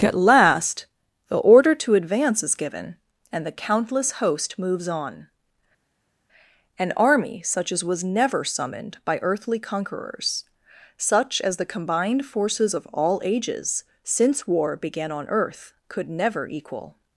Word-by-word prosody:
At 210 - +3
last 235 +9 +6 0.4
the - - -1
order 450 -9 +9
to 260 -8 -1
advance 215 - +2
is - - +1
given, - - -9 0.4
and - - -5
the - - -6
countless 235 +5 -1
host 150 - -2
moves 185 -2 -4
on, 140 - -7 1.5
an 185 0 -2
army 230 -3 +3
such 180 +1 -2
as 175 0 -1
was 180 +1 -3
never 235 +8 +1
summoned - - -5
by - - -1
earthly 210 +5 -3
conquerors, 200 -1 -5 0.5
such 230 +5 +1
as 190 -2 -2
the 185 - -4
combined 185 +9 -2
forces 215 -4 -1
of - - -6
all 165 +6 0
ages 230 +5 -2 0.2
since 265 +5 +1
war 160 -4 0
began 160 -1 -7
on 145 -1 -8
earth 215 +1 -3 0.2
could 185 -5 -7
never 190 +8 -3
equal. 150 -2 -12
200 Hz, 140 wpm, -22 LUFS, 175-235 Hz, 1.5 s, order